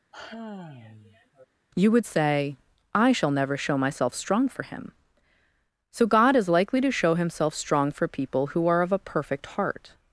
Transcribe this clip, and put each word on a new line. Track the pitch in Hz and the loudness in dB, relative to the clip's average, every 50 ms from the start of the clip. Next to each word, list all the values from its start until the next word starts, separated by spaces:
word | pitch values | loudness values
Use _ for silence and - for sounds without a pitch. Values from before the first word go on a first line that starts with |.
| _ _ - - - - 220 226 226 220 208 190 175 156 139 123 110 110 110 107 107 - _ _ _ _ _ _ - _ _ _ _ _ _ | _ _ -20 -20 -18 -16 -14 -14 -14 -12 -12 -12 -14 -14 -16 -18 -18 -20 -20 -20 -20 -20 _ _ _ _ _ _ -20 _ _ _ _ _ _
You | 180 190 220 | 2 2 4
would | 214 240 214 | 4 2 0
say, | - - 170 151 147 147 143 143 143 143 _ _ _ _ _ _ _ - | 0 0 0 2 2 2 0 -2 -4 -8 _ _ _ _ _ _ _ 0
"I | 202 226 262 | 2 4 4
shall | 247 - - 147 | 4 2 2 0
never | 143 139 139 135 143 | 2 0 0 0 -2
show | 135 - - 147 | -4 -2 -2 0
myself | 135 135 135 135 - 135 123 - | 0 0 -2 0 0 -2 -2 -2
strong | - - - 190 226 269 | -6 -2 -2 0 0 0
for | 262 - - - | -2 -4 -8 -12
him." | - - - - - _ _ _ _ _ _ _ _ _ _ _ _ _ _ _ _ _ _ _ _ | -12 -14 -14 -14 -16 _ _ _ _ _ _ _ _ _ _ _ _ _ _ _ _ _ _ _ _
So | - - 240 | 0 0 2
God | 208 226 220 226 269 277 | 4 6 6 6 6 4
is | 254 196 | 4 2
likely | 180 170 175 196 - - 262 | 4 2 2 2 2 0 0
to | 262 277 | 0 0
show | 240 - - 165 165 | -2 0 0 2 2
Himself | 175 175 165 - - 160 156 - | 2 0 -4 -2 -2 -2 -2 -2
strong | - - - 160 147 143 147 | -6 -4 0 0 0 0 0
for | - - 170 | -2 -4 -4
people | 160 - - 135 - - 131 139 | -4 -4 -8 -8 -4 -2 -2 -2
who | 139 - 170 170 | -2 -2 0 2
are | 170 170 175 | 2 2 2
of | 180 175 | 2 0
a | 196 | -2
perfect | 190 _ - - 160 143 - 139 - - | -4 _ -4 -6 -6 -4 -4 -6 -8 -8
heart. | - - - 196 151 - - _ - - _ _ _ | -10 -4 -4 -4 -4 -4 -8 _ -20 -20 _ _ _